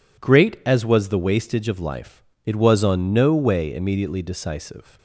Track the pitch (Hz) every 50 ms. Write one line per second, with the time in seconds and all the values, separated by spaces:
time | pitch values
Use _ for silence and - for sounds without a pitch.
0 | _ _ _ _ - - 131 143 185 226 - - _ 123 131 120 107 113 117 110
1 | 98 98 104 92 85 95 101 110 - - - 117 107 113 101 92 85 76 67 62
2 | - - _ _ _ _ _ _ _ 113 107 107 110 117 113 98 107 101 95 90
3 | 90 95 101 117 131 147 160 156 139 117 98 87 78 76 60 78 92 98 98 98
4 | 101 80 92 95 85 90 87 - - 82 76 76 - - - - _ _ _ _